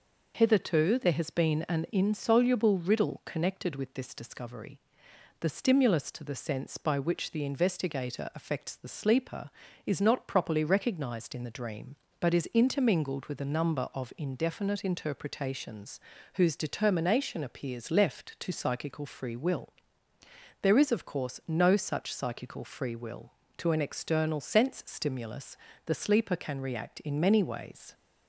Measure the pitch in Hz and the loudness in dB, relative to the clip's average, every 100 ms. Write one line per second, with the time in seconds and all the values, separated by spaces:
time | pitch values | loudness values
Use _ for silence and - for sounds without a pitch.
0 | _ _ _ - 226 208 - 160 160 254 | _ _ _ 2 6 6 4 2 4 4
1 | 185 147 160 - 160 156 - 165 165 196 | 2 2 0 2 2 2 0 -2 0 0
2 | 202 214 - 226 247 240 220 190 170 214 | 2 0 4 4 4 4 4 2 2 2
3 | 156 - - 165 175 185 175 135 135 - | 2 -2 -6 -2 -2 -2 -6 -4 -6 -6
4 | 127 - 120 - 120 120 107 - _ _ | -10 -10 -14 -10 -10 -10 -12 -16 _ _
5 | - - - _ 160 - - 269 254 160 | -20 -20 -20 _ -4 0 4 6 6 2
6 | - - 143 135 - 135 - - - 139 | 0 -12 -8 -6 -4 -4 -4 -4 0 0
7 | 139 175 - 156 143 135 185 - 175 139 | 0 -4 -4 -4 -4 0 0 0 -4 -4
8 | 127 - - - - - - - 120 - | -6 -6 -8 -10 -4 -4 -4 -14 -14 -2
9 | 214 247 - - 131 - - - - 180 | 4 2 2 -10 -10 -16 -20 -10 -4 2
10 | 202 247 - 190 170 156 156 196 254 175 | 2 2 2 0 2 0 2 2 2 -2
11 | 127 117 - 123 120 113 120 107 120 139 | -4 -6 -8 -8 -8 -6 -6 -6 -12 -16
12 | _ _ 175 170 - 226 247 - 254 170 | _ _ 2 2 2 4 4 4 4 4
13 | 135 135 - 139 139 156 165 143 123 139 | 2 -4 -6 -4 -2 2 2 0 -2 -4
14 | 123 - 143 131 165 - 196 202 185 175 | -6 -6 -6 -2 -2 -2 -4 -2 -2 -2
15 | 156 139 143 - 135 131 - 107 101 - | -4 -4 -8 -6 -6 -6 -8 -10 -12 -16
16 | - - - - 170 - 151 - 214 175 | -20 -20 -12 2 2 2 -6 0 2 2
17 | 170 240 - 175 135 - 139 123 - 165 | 2 0 0 -6 -6 -6 -8 -6 0 2
18 | 170 - - - - - 131 123 147 - | 2 0 -18 -10 -8 -2 -2 -2 -6 -8
19 | 147 - 123 117 160 156 117 _ _ _ | -12 -8 -8 -4 -2 -2 -6 _ _ _
20 | _ _ - - - _ 190 226 294 208 | _ _ -20 -20 -20 _ 4 6 4 0
21 | - 143 127 - - 160 180 202 - 143 | -2 -4 -4 -6 -4 4 6 4 2 -4
22 | - - 123 - 127 139 120 - 127 117 | -4 -6 -6 -6 -10 -10 -12 -6 -6 -4
23 | 117 110 120 _ _ - 170 160 143 - | -8 -10 -14 _ _ -4 0 0 -2 -6
24 | - 156 160 156 - 214 262 - - - | -2 0 2 -2 2 4 4 -2 -16 -4
25 | 147 131 113 123 - - - - - 165 | -4 -4 -6 -8 -10 -20 -20 -14 -4 -2
26 | - 214 - 175 - 139 131 117 117 - | 2 2 2 -4 -4 -6 -4 -6 -8 -8
27 | 147 143 180 220 143 - - - - _ | -4 2 4 4 2 -4 -8 -16 -20 _
28 | _ _ | _ _